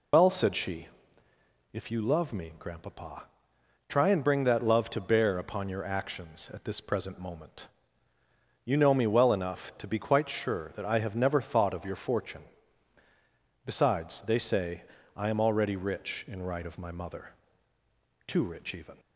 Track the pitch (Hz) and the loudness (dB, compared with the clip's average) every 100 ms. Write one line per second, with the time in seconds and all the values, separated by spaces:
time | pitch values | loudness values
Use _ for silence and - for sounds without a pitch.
0 | _ 151 185 180 110 - - 82 82 - | _ 6 6 6 0 0 -4 -6 -10 -20
1 | _ _ _ _ _ _ _ 110 - 117 | _ _ _ _ _ _ _ -12 -6 -2
2 | 107 160 156 101 82 80 92 82 98 - | 2 0 0 -6 -8 -10 -12 -10 -14 -12
3 | 85 71 - _ _ _ _ _ _ 143 | -14 -14 -18 _ _ _ _ _ _ 2
4 | 165 185 135 139 127 117 117 113 113 113 | 4 4 2 2 4 2 4 4 2 -6
5 | 92 113 110 90 90 101 98 95 92 98 | 2 4 4 2 -4 -4 -4 -4 -4 -4
6 | - - 82 78 - - - - - 101 | -4 -12 -12 -14 -12 -10 -6 -8 -2 -4
7 | 95 90 90 82 - - - _ _ _ | -4 -10 -10 -10 -14 -18 -20 _ _ _
8 | _ _ _ _ _ _ - 147 143 135 | _ _ _ _ _ _ -2 4 6 6
9 | 110 110 127 98 92 92 - - 98 107 | 4 6 6 4 0 -6 -12 -14 -6 -6
10 | - 143 151 - - 98 78 - 98 113 | 2 2 2 -6 -4 -4 -6 -8 -2 0
11 | 110 104 131 143 - 120 101 90 95 95 | 0 0 2 2 2 2 2 -2 -6 -8
12 | - 117 - 76 80 _ _ _ _ _ | -2 -2 -2 -16 -18 _ _ _ _ _
13 | _ _ _ _ _ _ - - 139 92 | _ _ _ _ _ _ -8 2 2 2
14 | 82 - 104 117 - 104 87 85 - - | -4 -8 0 0 2 0 0 -6 -14 -20
15 | _ - 104 107 110 107 104 95 98 92 | _ -6 -2 2 2 2 0 0 -4 -4
16 | - - - 95 92 87 82 - 85 87 | -6 -10 -10 -8 -6 -6 -8 -10 -10 -8
17 | 87 82 - _ _ _ _ _ _ _ | -8 -10 -14 _ _ _ _ _ _ _
18 | _ _ - 180 101 80 - 87 80 - | _ _ -4 -2 -2 -6 -10 -10 -14 -20
19 | _ | _